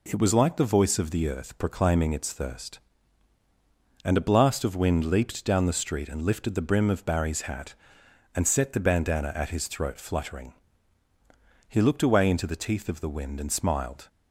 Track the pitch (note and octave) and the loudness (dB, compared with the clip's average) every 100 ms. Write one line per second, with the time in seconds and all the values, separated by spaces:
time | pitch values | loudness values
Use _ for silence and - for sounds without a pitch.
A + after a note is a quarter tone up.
0 | - G#2 G#2+ A2+ C#3+ - B2+ G#2 G2 - | -6 0 4 4 4 2 2 4 4 2
1 | D#2 E2+ D#2 C2 - - E2+ - F#2 E2+ | -2 -2 -2 -4 -12 -6 -6 2 4 4
2 | D#2+ D2+ - - C2 B1+ - - _ _ | 2 -2 -6 -8 -8 -8 -16 -18 _ _
3 | _ _ _ _ _ _ _ _ _ _ | _ _ _ _ _ _ _ _ _ _
4 | - F#2 E2+ G#2+ C3+ - A2 F2+ F2+ E2+ | 0 0 4 4 4 2 -4 2 2 2
5 | D#2+ F#2+ A#2 - - F#2+ F2+ D#2+ - D2+ | 2 0 0 -4 0 2 2 -2 -4 -6
6 | D2 D#2 E2+ G#2+ B2 F#2+ D#2+ G2+ G#2 F#2 | -6 -4 -2 -2 -4 -4 0 2 2 0
7 | - D#2+ D#2+ D2+ - C2+ C#2+ - _ - | -2 -2 -2 -4 -6 -10 -12 -20 _ -20
8 | _ _ _ - E2+ - C3+ G#2+ F#2+ F2 | _ _ _ -2 0 0 0 0 2 2
9 | D#2+ D#2 D2 D2+ D2+ E2 - - C#2+ - | 0 -2 -4 -4 -4 -6 -8 -6 -6 -6
10 | - D#2+ - C2+ B1+ _ _ _ _ _ | -8 -6 -6 -14 -16 _ _ _ _ _
11 | _ _ _ _ _ _ _ A2 A2+ D3 | _ _ _ _ _ _ _ 2 2 2
12 | C3+ G#2+ F#2+ F2+ D#2+ D#2+ - G#2+ - E2 | 4 6 6 2 -2 -8 -4 -4 -4 -6
13 | D#2+ D2 C2+ C#2+ D2 - F2+ C#2+ B1+ C2+ | -6 -6 -8 -8 -6 -2 0 0 -4 -12
14 | - _ _ | -20 _ _